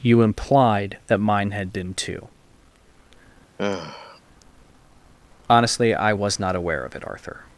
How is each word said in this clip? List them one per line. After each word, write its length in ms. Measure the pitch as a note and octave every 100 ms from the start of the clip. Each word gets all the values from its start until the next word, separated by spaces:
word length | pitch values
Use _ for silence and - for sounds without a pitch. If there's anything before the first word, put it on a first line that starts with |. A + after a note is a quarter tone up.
You 220 | A#2+ A#2
implied 720 | A2 - - C#3 B2 G2+ G2+ - -
that 100 | G#2
mine 320 | G#2+ G#2 G2+
had 200 | G#2 F#2+
been 220 | F#2+ F2+
too. 280 | F#2 - - - _ _ _ _ _ _ _ _ - - _ _ - G2+ F#2+ D#2+ - - - _ _ - - - _ _ _ _ _ _ - -
Honestly, 460 | A#2+ A#2 - A#2 G2+
I 180 | G#2+
was 260 | G2+ G2+ -
not 180 | F#2 F2+
aware 280 | F2 D2+
of 100 | B1
it, 100 | - -
Arthur. 380 | - - - -